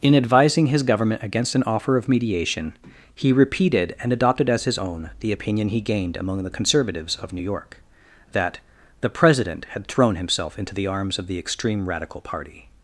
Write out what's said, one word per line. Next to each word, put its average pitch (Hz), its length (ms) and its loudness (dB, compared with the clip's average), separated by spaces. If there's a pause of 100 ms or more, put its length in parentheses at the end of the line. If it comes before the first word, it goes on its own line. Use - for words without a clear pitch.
In 139 140 8
advising 139 520 6
his 143 140 2
Government 110 400 0
against 113 320 -4
an 131 100 2
offer 110 320 0
of 120 140 0
mediation 92 640 0 (400)
he 135 180 2
repeated 127 680 4
and 120 100 -2
adopted 127 380 2
as 117 140 0
his 117 160 -2
own 82 420 -8
the 107 140 -2
opinion 104 380 -2
he 110 120 0
gained 101 360 -4
among 95 260 -4
the 92 80 -6
conservatives 92 640 -2
of - 180 -12
New 92 80 -8
York, 95 420 -8 (520)
that" 90 260 -2 (420)
the 120 80 -2
President 127 600 2
had - 180 -10
thrown 113 300 2
himself 85 420 -4
into 101 160 -8
the 98 100 -4
arms 95 320 -4
of 92 100 -8
the 90 120 -6
extreme 104 480 -4
Radical 82 320 -8
party." 76 480 -12 (160)